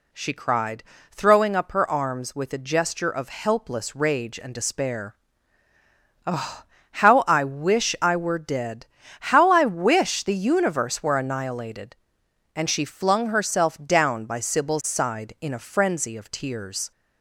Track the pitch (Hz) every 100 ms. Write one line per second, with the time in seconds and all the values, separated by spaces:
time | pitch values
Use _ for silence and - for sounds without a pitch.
0 | _ - - 135 - 120 110 113 - -
1 | _ - 202 208 214 190 - 196 - 147
2 | 135 127 123 139 135 135 131 160 165 -
3 | 170 - 127 - 214 220 - 123 - 135
4 | 151 139 117 - 127 120 - - 135 117
5 | 101 _ _ _ _ _ _ _ _ _
6 | _ _ - 175 - - _ _ _ -
7 | 208 254 - 151 139 139 165 226 - -
8 | 175 175 170 170 156 135 117 113 - _
9 | - - - 269 359 349 269 170 190 359
10 | 185 - - 196 208 349 349 147 120 -
11 | 156 139 131 135 131 123 113 107 107 -
12 | _ _ _ _ _ - 160 - 143 -
13 | 190 202 233 214 202 190 165 - 147 170
14 | 147 113 110 120 - 151 143 156 - -
15 | 127 110 107 - 156 123 - - 196 170
16 | 117 110 - - 139 117 95 98 - _
17 | _ _